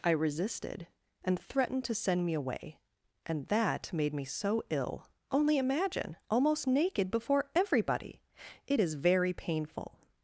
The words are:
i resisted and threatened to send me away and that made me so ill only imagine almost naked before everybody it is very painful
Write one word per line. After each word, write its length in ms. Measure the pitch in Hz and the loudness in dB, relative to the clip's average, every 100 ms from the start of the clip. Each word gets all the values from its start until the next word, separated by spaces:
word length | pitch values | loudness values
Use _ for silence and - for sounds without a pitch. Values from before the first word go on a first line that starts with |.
i 80 | 175 | 2
resisted 760 | 160 156 147 202 - - - - _ _ _ | 2 2 0 -4 -4 -8 -8 -12 _ _ _
and 160 | - 180 | -2 -2
threatened 440 | - 269 254 262 | -2 -2 -2 -2
to 100 | 254 | -4
send 300 | 220 - 180 | -2 0 0
me 80 | 175 | 0
away 460 | 160 131 - - - _ _ _ _ | -2 -2 -6 -8 -16 _ _ _ _
and 220 | - 160 135 | -6 -4 0
that 460 | 214 202 135 - | 0 0 -2 -4
made 220 | 165 147 | -2 0
me 100 | 143 | -2
so 380 | 135 - 202 220 - | -6 -4 -2 -2 0
ill 380 | 147 - - - _ _ | -2 -2 -6 -14 _ _
only 260 | 285 302 302 | 2 4 2
imagine 580 | 254 277 381 - - - _ | 2 0 -2 -2 -6 -10 _
almost 360 | 226 294 302 - | 2 4 2 2
naked 460 | 262 359 - 190 | 2 2 0 0
before 380 | 226 - 277 - | -2 2 0 2
everybody 680 | 330 403 262 170 127 - - _ - - - - | 0 2 2 2 -2 -4 -16 _ -20 -20 -20 0
it 140 | 277 | 2
is 160 | 170 | 2
very 380 | 151 165 185 180 | 2 4 4 2
painful 680 | 180 - 160 151 - - - _ _ | -2 -2 -2 -2 -8 -12 -16 _ _